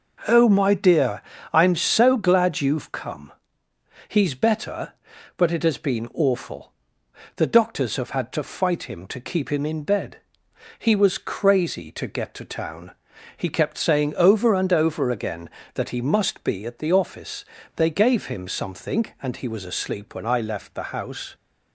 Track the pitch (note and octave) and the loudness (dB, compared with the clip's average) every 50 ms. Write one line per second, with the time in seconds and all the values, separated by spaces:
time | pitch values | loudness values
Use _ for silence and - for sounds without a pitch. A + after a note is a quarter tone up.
0 | _ _ _ - - - A#3 A#3+ A#3+ A3 G3+ G3 G3 G3+ G#3 G#3 - F#3 F3 D#3 | _ _ _ -10 0 4 6 6 6 6 6 4 4 2 2 4 4 4 4 4
1 | C3+ A#2 G2+ - _ - - - - - - D#3+ F3 F#3 F3 - - - - - | 2 0 -2 -6 _ -20 -20 -20 -10 0 4 4 4 4 2 0 -2 -2 2 4
2 | A#3+ C4 C4 A3+ - F3+ F3+ F3+ F3+ F#3 D3 - C#3+ C3+ D3+ D3+ - - - - | 4 4 4 2 2 2 4 4 2 0 0 0 0 0 0 -2 -4 -10 -12 -10
3 | - B2 - C#2+ D2 C#2+ - _ _ _ _ _ _ _ _ _ _ _ _ - | -8 -10 -10 -10 -14 -20 -20 _ _ _ _ _ _ _ _ _ _ _ _ -20
4 | - _ - G#3 G3+ D#3+ C3 - - A3+ G#3+ - - - - G2 - - _ _ | -20 _ 0 2 2 2 0 0 2 2 2 0 -4 -10 -8 -8 -10 -10 _ _
5 | _ _ - - - - _ - F3+ D#3+ E3+ D#3 E3 E3 - - - D3 B2 A2 | _ _ -20 -20 -20 -20 _ 0 0 2 2 2 0 0 0 0 -2 -2 -2 -2
6 | A2+ A#2+ - - D#3 C3+ B2 - - - F2+ C#2 - _ _ _ _ _ _ _ | -4 -6 -2 0 2 2 0 0 -4 -12 -12 -12 -12 _ _ _ _ _ _ _
7 | _ _ _ - - - _ - E3 C3 - A#3 A3 - _ - C3 A2+ - - | _ _ _ -20 -20 -20 _ -2 -2 4 4 4 4 4 _ -4 -4 -2 -2 -6
8 | B2 - - C3+ A#2+ - - D#3 C#3 - - - F#3 F3+ F3+ - - - G#2+ F2 | -6 -4 -4 -6 -6 -4 -6 -8 -8 -8 -4 -2 0 0 0 -2 -6 -10 -10 -10
9 | F#2 - - B2+ B2 - - E3 C3+ - D3 C#3+ C#3+ D#3 D#3+ D#3 D3 - G3+ G3 | -10 -12 -12 -12 -10 -4 -4 -4 -2 -2 -2 -2 -2 -2 -4 -4 -2 -2 -2 -2
10 | C#3+ G#2 - - _ _ _ _ _ _ _ _ - - - _ - A#3 A3 G3 | -2 -8 -14 -20 _ _ _ _ _ _ _ _ -20 -20 -20 _ 2 2 4 6
11 | G3+ F#3+ - - _ - - - - G3 G3+ G3 F3 D3 - - E2 D#2 _ - | 4 2 2 -2 _ -8 -8 2 4 4 4 4 2 0 -4 -8 -10 -12 _ -8
12 | - G#2 _ C3 A2 - _ - A#2 _ - - G2+ D#2+ D#2+ E2 E2+ F2 - _ | -8 -6 _ -6 -6 -6 _ -16 -14 _ -8 -6 -6 -6 -8 -12 -14 -16 -18 _
13 | _ _ _ - - - - _ - D#3+ - - D#3 - - - - - D3+ D3 | _ _ _ -20 -20 -20 -8 _ -4 -2 2 0 0 0 -2 -4 0 2 2 2
14 | D3 D3 D3+ - F3 F#3 A3 G3+ A3 A#3 G3+ F#3 F#3+ F3+ F3+ D#3 D#3+ D#3+ D3+ - | 2 0 2 4 6 6 6 6 2 2 2 2 2 2 2 2 2 0 0 0
15 | C#3 B2 A#2+ G#2 - G2 E2 E2+ E2+ - - - - - _ - B2 - - A#2+ | 0 0 0 -2 -4 -6 -6 -6 -10 -14 -16 -20 -20 -10 _ -4 -4 -2 -2 -4
16 | A#2+ C#3 F3 G#3+ G3 - - - _ - A2 F#2+ G#2 A#2 A#2+ _ D3+ D#3 F3+ G3 | 0 2 2 2 0 -2 -6 -4 _ -4 -4 -4 -8 -10 -10 _ -2 0 0 0
17 | F#3 - - - E2+ - - - - _ - - - - _ - E3 E3 D#3 - | 0 -2 -10 -16 -14 -14 -14 -14 -16 _ -20 -20 -20 -16 _ 0 0 0 2 2
18 | G#3 B3 C4 G3+ - - B2+ F#2 F#2 F#2 - - A#2 F#2+ F#2 - - - B2 G#3 | 2 2 2 0 -2 -4 -6 -6 -6 -8 -6 -6 -6 -6 -8 -10 -8 -4 -4 -4
19 | - - _ _ - B2+ B2 - - A#2 A2+ G#2 F#2 F2+ - - - - A#2 G2+ | -4 -6 _ _ -8 -8 -6 -4 -6 -6 -6 -6 -8 -8 -8 -8 -6 -6 -6 -8
20 | G2+ _ - F#2+ F#2 A2+ B2 B2 A2+ G#2+ G#2+ G2 - - _ F#2+ F2+ - - B2 | -8 _ -10 -6 -2 -2 -2 0 -2 -4 -6 -6 -8 -10 _ -10 -8 -6 -6 -8
21 | G2+ A2+ - - - - - _ _ _ _ _ _ _ | -8 -8 -10 -12 -14 -14 -18 _ _ _ _ _ _ _